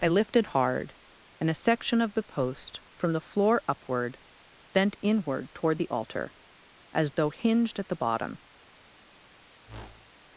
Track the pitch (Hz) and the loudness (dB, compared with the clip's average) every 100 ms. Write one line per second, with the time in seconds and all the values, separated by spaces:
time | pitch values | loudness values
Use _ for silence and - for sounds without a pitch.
0 | 170 180 214 233 214 135 127 127 - - | 4 2 4 2 2 2 2 0 -6 -14
1 | - - - - 160 160 - 233 - 233 | -20 -20 -20 -4 -2 2 2 2 2 0
2 | 226 220 - - 127 147 - - - - | 0 -2 -4 -4 -4 -4 -14 -18 -20 -4
3 | 170 160 - 208 202 233 - 143 - 123 | -2 -2 -2 0 2 2 0 -6 -2 -2
4 | 123 131 - - - - - 190 196 - | -2 -6 -20 -20 -20 -20 -2 2 2 0
5 | 202 214 151 135 135 - 160 156 160 120 | 0 0 0 -4 -6 -2 0 0 -2 -4
6 | 110 - - - - - - - - - | -4 -6 -8 -12 -20 -20 -20 -20 -4 -2
7 | 151 - 151 - 226 226 233 - 196 175 | 0 0 -2 0 2 2 0 -4 -6 -2
8 | 117 113 - 107 - - - - - - | 0 -2 -4 -10 -18 -20 -20 -20 -20 -20
9 | - - - - - - - 53 52 53 | -20 -20 -20 -20 -20 -20 -18 -16 -16 -20
10 | - - - | -20 -20 -20